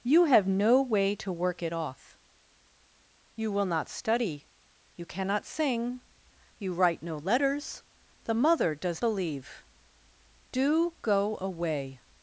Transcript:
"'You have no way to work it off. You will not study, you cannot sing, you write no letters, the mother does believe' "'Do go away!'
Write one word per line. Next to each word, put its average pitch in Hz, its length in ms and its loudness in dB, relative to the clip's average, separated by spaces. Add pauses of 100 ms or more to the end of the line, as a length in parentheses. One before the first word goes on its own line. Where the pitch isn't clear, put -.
"'You 320 220 6
have 226 220 6
no 208 340 4
way 208 360 2
to 196 140 -6
work 175 300 -2
it 165 100 -4
off. 160 460 -8 (1160)
You 220 160 -4
will 202 160 0
not 165 200 0
study, 220 600 -2 (480)
you 170 100 -10
cannot 190 400 -4
sing, 247 560 -2 (560)
you 190 160 -4
write 170 300 2
no 165 140 -6
letters, 269 680 -2 (400)
the 226 100 -2
mother 240 400 2
does 170 300 -4
believe' 185 680 -4 (840)
"'Do 311 500 0
go 208 400 0
away!' 160 600 -4 (200)